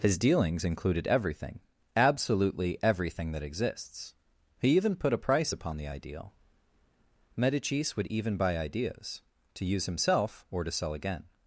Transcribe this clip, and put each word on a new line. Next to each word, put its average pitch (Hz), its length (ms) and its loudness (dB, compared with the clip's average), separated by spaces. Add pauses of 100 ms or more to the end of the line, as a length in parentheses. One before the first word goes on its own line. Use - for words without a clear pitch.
His 98 160 4
dealings 98 480 2
included 85 400 0
everything, 104 540 0 (360)
absolutely 101 840 2
everything 87 520 0
that 76 100 -4
exists; - 720 -6 (420)
he 131 120 2
even 185 260 4
put 143 160 0
a 113 60 2
price 147 340 0
upon 80 260 -6
the 76 120 -6
Ideal. 71 460 -10 (1000)
Medicis 139 600 0
would 101 100 -2
even 107 300 -2
buy 90 200 2
ideas, 82 680 -4 (320)
to - 100 -6
use 92 220 0
himself 107 680 0
or 90 100 -2
to 80 80 -2
sell 78 240 -4
again. 85 300 -6 (220)